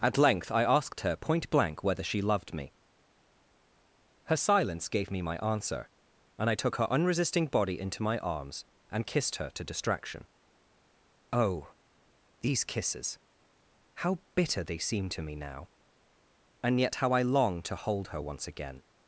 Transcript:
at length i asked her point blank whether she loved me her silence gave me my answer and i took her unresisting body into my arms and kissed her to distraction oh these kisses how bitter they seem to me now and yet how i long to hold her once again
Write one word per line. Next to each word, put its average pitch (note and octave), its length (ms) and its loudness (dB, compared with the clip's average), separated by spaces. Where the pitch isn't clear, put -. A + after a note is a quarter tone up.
at A#2+ 160 4
length C3 340 4
i A2+ 120 4
asked C3 380 2
her F2 140 2
point E3 360 0
blank F#2 320 2
whether F#2 200 2
she G2+ 200 -2
loved G2+ 320 0
me C#2 180 -6
her D#3+ 140 2
silence B2+ 520 2
gave G2+ 220 0
me F#2+ 100 -2
my E2+ 160 -2
answer G#2 520 -2
and A2+ 100 2
i A2 60 2
took A2+ 220 -2
her A#2 140 2
unresisting E3+ 540 2
body G2 340 2
into F#2+ 220 -4
my A2 160 0
arms D2 480 -6
and - 160 -2
kissed - 300 -2
her C#2+ 180 -6
to - 100 -8
distraction - 600 -4
oh G2 360 2
these C#3 220 0
kisses - 560 -6
how F3+ 220 0
bitter D#3+ 300 2
they E2+ 140 -4
seem F#2+ 320 -2
to - 120 -6
me D2+ 140 -6
now C#2+ 320 -10
and B2 160 4
yet B2+ 160 2
how B2+ 160 2
i B2+ 100 6
long B2 420 2
to - 120 -4
hold G2+ 340 -2
her D#2 120 -4
once D2 260 -8
again C#2 340 -10